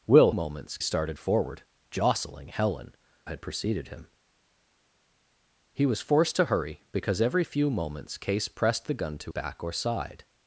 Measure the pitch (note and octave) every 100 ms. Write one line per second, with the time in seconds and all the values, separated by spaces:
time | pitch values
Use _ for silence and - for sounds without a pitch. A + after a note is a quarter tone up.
0 | - C#3+ A2 F2 D#2+ D2 - - - E2+
1 | D#2 D2+ - G#2+ C2+ - _ _ _ F#2
2 | A2 A#2 - - D2 - G#2+ D#2+ - _
3 | _ _ - D2 - - G#2+ F#2+ C2+ -
4 | D#2 _ _ _ _ _ _ _ _ _
5 | _ _ _ _ _ _ _ - C#3 A2+
6 | - D3 E3+ - F3 G2+ D2 D#2 _ G2
7 | - F#2+ A#2 F3 E3 C#3+ D3 A2 D#2 D2+
8 | - - - G2+ - - A2+ A2+ - B2+
9 | E2 D2 - D2+ D2 - E2+ - A#2 A2+
10 | - - - _